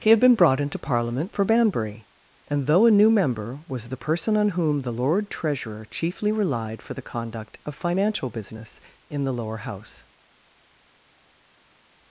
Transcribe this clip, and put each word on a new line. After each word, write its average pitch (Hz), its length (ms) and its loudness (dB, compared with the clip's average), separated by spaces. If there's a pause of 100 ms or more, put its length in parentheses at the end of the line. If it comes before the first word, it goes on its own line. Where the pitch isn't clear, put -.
He - 80 2
had 220 100 6
been 254 140 6
brought 139 260 4
into 143 200 -4
Parliament 123 520 -2
for 202 140 0
Banbury, 151 600 0 (400)
and 143 180 0
though 170 220 4
a 226 40 6
new 214 200 6
member, 131 560 0
was 117 220 -8
the 127 80 -6
person 175 380 -2
on 208 140 2
whom 160 320 0
the 123 140 -4
Lord 151 360 0
Treasurer 113 560 -6
chiefly 175 460 -4
relied 123 500 -2
for - 120 -10
the 123 80 -6
conduct 113 640 -8
of 147 100 -8
financial 180 540 -2
business 107 500 -10 (300)
in 143 160 -2
the 135 80 -2
Lower 110 240 -4
House. 104 480 -10 (2000)